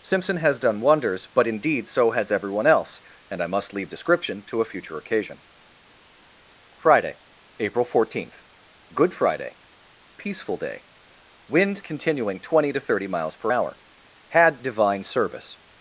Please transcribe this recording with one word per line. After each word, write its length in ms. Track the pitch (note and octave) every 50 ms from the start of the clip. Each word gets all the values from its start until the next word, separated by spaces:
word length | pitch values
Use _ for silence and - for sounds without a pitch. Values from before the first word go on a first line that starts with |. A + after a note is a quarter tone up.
Simpson 360 | - - F#3+ F#3 F3+ - F#3+
has 220 | E3+ D#3 D3+ C3+ A#2
done 220 | C3 A#2 G#2+ G#2
wonders, 480 | A2+ C#3 D#3 D3+ B2+ G#2 F#2 F#2 - - _
but 140 | C3 A#2
indeed 400 | A#2 A2 G#2+ G#2 D#3 D3+ B2 G#2
so 240 | - - C3+ A#2+ A2+
has 200 | A2+ B2 G#2 -
everyone 340 | G#2 F#2+ G2+ G2 G2 G#2 A#2
else, 360 | D3+ D#3 G#2+ E2 - - - - - - - - _
and 120 | G2 F2
I 60 | F2
must 260 | E2+ F#2 G2 - - G2+
leave 160 | G2+ F#2+ D2
description 540 | D#2+ - - - E3+ E3+ - - G2 G2+ G2+
to 120 | - - A2+
a 60 | A2+
future 320 | - - F#2 - - D#2+
occasion. 460 | - - - A2+ A2 G2 D#2+ C#2+ - _ _ _ _ _ _ _ _ _ _ _ _ _ _ _ _ _ _ _ _ _ _ _ _ _ _ _
Friday, 420 | _ - E3 D3 A#2+ - D#2 C2+ - _ _ _ _ _ _ _ -
April 260 | A2+ G2+ - A#2 B2
fourteenth. 600 | - - B2 A2 - - A#2 E2+ - - - - _ _ _ _ _ _ _ _ _ -
Good 200 | - D#3 F3+ -
Friday. 440 | - C3 F#2 D#2+ C#2+ C2+ A#1 - _ _ _ _ _ _ _ _ _ _ _ _
Peaceful 400 | - - G#3 G3 - - - F#2+
day. 280 | - D#2+ C2+ G#1 - _ _ _ _ _ _ _ _ _ _ _ _ _
Wind 360 | - B2+ E3 G3 G3 G3+ G3 -
continuing 580 | - D#3+ C#3 - E3+ D#3 C3+ A2+ G2+ F#2+ F#2
twenty 320 | - - D#3+ D#3 D3 C#3+ C3
to 60 | C3+
thirty 280 | - - A2+ G2 G2
miles 280 | F#2+ F#2 E2+ D#2+ D#2 -
per 180 | - - A2
hour. 300 | A#2+ A#2+ F#2 C2 - - - _ _ _ _ _ _ _ _ _
Had 320 | - E3 E3+ E3 D3 B2
divine 420 | A#2+ C3 A2 G#2+ G#2+ G2+ G2+ G2 F#2+
service. 540 | - - C3 G#2+ F2+ B1+ B1+ - - - _ _ _ _ _